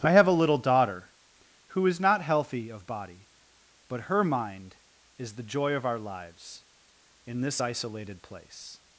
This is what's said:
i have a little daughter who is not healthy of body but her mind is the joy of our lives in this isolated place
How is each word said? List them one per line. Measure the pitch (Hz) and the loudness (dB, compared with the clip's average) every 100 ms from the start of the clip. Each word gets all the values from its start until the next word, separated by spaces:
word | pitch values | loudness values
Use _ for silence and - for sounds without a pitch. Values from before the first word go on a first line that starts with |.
i | 151 | 8
have | 190 190 | 8 8
a | |
little | 170 160 147 | 6 4 2
daughter | 131 127 120 90 92 _ _ _ _ _ _ | 4 4 4 -2 -14 _ _ _ _ _ _
who | 190 | 0
is | 185 170 | 2 2
not | 190 208 | 2 2
healthy | 156 151 143 123 113 | 2 0 0 -6 -8
of | 110 90 | -14 -10
body | 107 95 87 104 _ _ _ _ _ _ | -10 -10 -16 -20 _ _ _ _ _ _
but | 123 | -10
her | 110 196 | 0 2
mind | 185 131 107 95 95 - _ _ _ - | 2 0 -4 -10 -18 -20 _ _ _ -12
is | 120 | -12
the | 104 | -10
joy | 110 139 143 | -6 -2 -2
of | 143 | 0
our | 123 117 | -2 -4
lives | 107 92 87 85 - - _ _ _ _ _ _ | -6 -10 -14 -18 -18 -20 _ _ _ _ _ _
in | - 120 | -10 -4
this | 135 - | -4 -2
isolated | 120 120 117 107 104 90 | -4 -4 -8 -10 -12 -14
place | - 90 - - - - _ | -16 -18 -18 -18 -18 -20 _